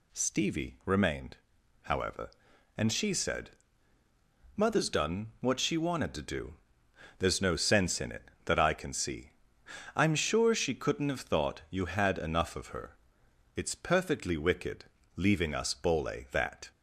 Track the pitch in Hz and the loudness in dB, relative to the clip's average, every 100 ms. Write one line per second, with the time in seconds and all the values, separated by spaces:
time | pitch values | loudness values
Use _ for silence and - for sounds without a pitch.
0 | _ - - - 180 78 64 - - 98 | _ -6 -2 0 0 -2 -6 -8 2 4
1 | 92 71 65 - _ _ _ _ - 69 | 4 2 -8 -16 _ _ _ _ -2 -2
2 | 53 - - _ _ _ _ - 110 - | -2 -6 -12 _ _ _ _ -2 0 0
3 | 208 180 - 60 - - _ _ _ _ | -2 -2 -4 -6 -10 -20 _ _ _ _
4 | _ _ _ _ - - 220 214 - 87 | _ _ _ _ -14 0 2 2 0 0
5 | 76 92 110 - 123 127 - 165 165 165 | 0 -2 -6 -4 -2 0 0 0 0 0
6 | 92 73 67 67 58 - _ _ _ _ | -2 -4 -6 -6 -6 -14 _ _ _ _
7 | - - 92 - 95 80 - 107 87 - | -20 0 2 4 2 2 4 4 4 -2
8 | 64 57 - _ - 80 78 78 71 64 | -6 -10 -16 _ 0 4 4 2 -6 -6
9 | - 60 60 _ _ _ - - - - | -6 -6 -12 _ _ _ -20 -18 -8 0
10 | 156 151 - 220 226 220 - 120 - 139 | 2 2 2 4 4 2 -2 -2 -2 0
11 | 143 135 - 85 71 - - 92 85 92 | -2 -4 0 2 2 -4 -8 -4 -2 2
12 | 98 90 80 82 82 - - 57 - - | 2 2 0 0 0 -4 -10 -10 -12 -20
13 | _ _ _ _ _ - 87 - - 180 | _ _ _ _ _ -8 -6 -8 0 0
14 | 180 151 90 80 80 85 - - - _ | 2 -2 0 2 2 2 -2 -8 -16 _
15 | _ - 95 95 80 67 65 - 87 80 | _ 0 2 4 2 -2 -4 -2 2 2
16 | 60 55 64 71 - - - _ | 0 -8 -2 -2 -2 -6 -18 _